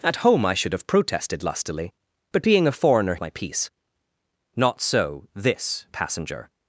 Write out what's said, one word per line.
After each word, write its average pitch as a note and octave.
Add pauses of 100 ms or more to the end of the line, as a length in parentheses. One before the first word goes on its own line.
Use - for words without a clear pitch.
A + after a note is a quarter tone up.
At E3
home, G3+
I F#2
should F2
have F#2
protested F2
lustily, E2 (380)
but F#3+
being G3
a C#3
foreigner A2
my D#2+
peace. - (840)
Not B2
so D2
this -
passenger. D2 (200)